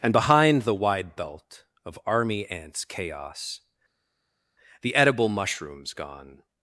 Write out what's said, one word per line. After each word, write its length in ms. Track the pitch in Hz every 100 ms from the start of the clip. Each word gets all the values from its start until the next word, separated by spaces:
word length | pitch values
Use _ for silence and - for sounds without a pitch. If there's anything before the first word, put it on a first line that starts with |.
And 120 | 120
behind 480 | 117 131 151 156 143
the 140 | 113
wide 420 | 98 101 98 90 -
belt 480 | 78 76 _ - _ _
of 140 | 87 82
army 440 | - 113 113 104 101
ants 360 | 87 78 -
chaos. 760 | - - 87 73 71 - - - _ _ _ _ _ _ _ _ _ _ _ _
The 120 | 123
edible 340 | 131 139 120 113
mushrooms 680 | 101 95 - 76 71 69
gone. 480 | - 73 69 69 69 _ _